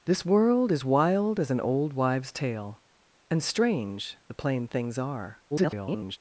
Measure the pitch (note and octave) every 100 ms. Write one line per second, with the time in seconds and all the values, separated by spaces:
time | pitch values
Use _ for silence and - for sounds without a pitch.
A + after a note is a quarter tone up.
0 | - F3+ F3 G3+ A3+ B3 B3 D3+ C3 C#3
1 | E3 G3 G#3 G3+ C#3 B2 - C3 D3+ C3+
2 | C3 C3 C3 - C3+ A2 G#2 G#2 _ _
3 | _ _ _ E3 - - A#3+ E3+ G2+ G2
4 | - - _ - C#3+ C3 A#2+ C3 A#2+ A#2
5 | C3 C3 G2 A2 _ D3 F3 G#2 G2 G#3+
6 | C3+ -